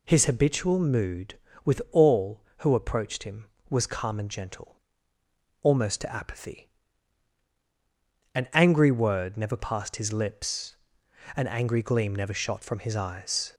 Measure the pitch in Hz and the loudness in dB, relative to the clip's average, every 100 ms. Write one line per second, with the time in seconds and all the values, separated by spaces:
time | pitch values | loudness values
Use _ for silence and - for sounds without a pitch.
0 | - 160 - 120 143 - 180 185 160 123 | 4 4 4 2 2 2 0 2 2 2
1 | 95 87 98 - _ - - 135 - 170 | 0 -4 -10 -16 _ -4 -2 -2 0 6
2 | 156 113 95 104 _ _ 151 123 - 120 | 6 6 0 -10 _ _ 2 2 0 -4
3 | 104 - 104 104 110 _ _ 131 - - | -4 -8 -10 -14 -18 _ _ -2 -2 -4
4 | 113 104 101 - 92 - - _ _ _ | -4 -4 -6 -8 -12 -14 -18 _ _ _
5 | _ _ _ _ _ _ 147 139 104 - | _ _ _ _ _ _ 4 4 2 -4
6 | - 113 - - - - _ _ _ _ | -6 -8 -10 -14 -14 -16 _ _ _ _
7 | _ _ _ _ _ _ _ _ _ _ | _ _ _ _ _ _ _ _ _ _
8 | _ _ _ 127 127 156 180 151 147 120 | _ _ _ -6 0 6 6 8 6 4
9 | 110 95 92 104 107 117 - 110 - - | 2 0 -2 -6 -6 -6 -4 -6 -6 -8
10 | 107 107 104 - - - - _ _ _ | -4 -2 -4 -4 -8 -8 -10 _ _ _
11 | _ _ - - 131 117 120 117 107 120 | _ _ -10 -6 -4 -2 0 0 2 0
12 | 104 98 98 101 - 104 - 107 117 107 | 0 -2 -4 -4 -4 -6 -6 -8 -4 -4
13 | 92 90 - - - | -6 -8 -6 -6 -4